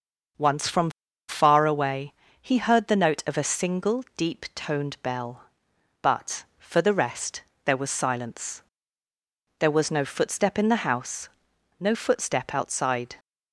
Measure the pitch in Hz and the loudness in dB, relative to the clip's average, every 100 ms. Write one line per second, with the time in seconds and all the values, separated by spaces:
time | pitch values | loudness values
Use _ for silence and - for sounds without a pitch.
0 | _ _ _ - 147 147 - 175 165 - | _ _ _ 0 2 2 0 0 0 -4
1 | _ _ - - 151 147 156 147 139 135 | _ _ -14 4 6 8 6 2 -2 -4
2 | 143 _ _ _ - 254 - 233 220 202 | -10 _ _ _ -2 0 4 4 4 4
3 | 165 151 - 151 143 - 180 180 202 247 | 4 2 -2 -4 -2 -2 -2 -2 -2 -4
4 | 254 - 170 - - - - 147 143 - | -6 -4 -4 -4 -12 -10 -4 -2 -4 -6
5 | 127 127 120 123 - _ _ _ _ _ | -6 -4 -6 -12 -20 _ _ _ _ _
6 | 135 127 - - - _ - 170 185 196 | 0 0 -4 -12 -12 _ 0 2 4 2
7 | 120 - - - _ _ - 131 135 - | 0 -2 -8 -10 _ _ -2 0 -2 -2
8 | 135 123 120 - - - _ _ _ _ | -2 -2 -6 -10 -10 -10 _ _ _ _
9 | _ _ _ _ _ _ 156 151 151 156 | _ _ _ _ _ _ 2 2 0 -2
10 | 139 - - - 196 - 214 233 156 123 | -4 -2 -2 0 0 2 0 0 0 -2
11 | - - - _ _ _ _ _ 190 226 | -4 -12 -12 _ _ _ _ _ -2 -2
12 | - - - 135 - 139 - - 135 123 | 0 -2 0 -4 -2 -6 -4 -4 -2 -2
13 | 120 - _ _ _ | -6 -16 _ _ _